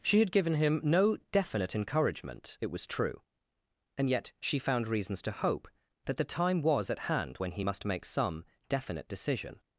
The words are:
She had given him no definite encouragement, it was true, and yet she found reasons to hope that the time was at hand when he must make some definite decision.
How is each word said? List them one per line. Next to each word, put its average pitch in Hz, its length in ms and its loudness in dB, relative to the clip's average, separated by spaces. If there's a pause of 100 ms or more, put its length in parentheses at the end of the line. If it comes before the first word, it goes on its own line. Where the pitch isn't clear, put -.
She - 180 4
had 208 120 4
given 165 240 4
him 151 280 4
no 185 340 4 (140)
definite 110 440 0
encouragement, 101 880 -2
it 95 100 -2
was - 160 -4
true, - 340 -2 (760)
and 135 120 0
yet - 300 0
she - 200 -2
found 120 280 0
reasons 107 360 0
to 110 80 -2
hope - 360 -2 (380)
that 131 120 -2
the 151 60 0
time 175 380 0
was 135 280 2
at 104 100 -2
hand 90 380 -2
when 90 180 -2
he 98 120 -2
must 98 220 -2
make 98 200 0
some 90 400 0 (240)
definite 110 380 -4
decision. - 540 -4 (180)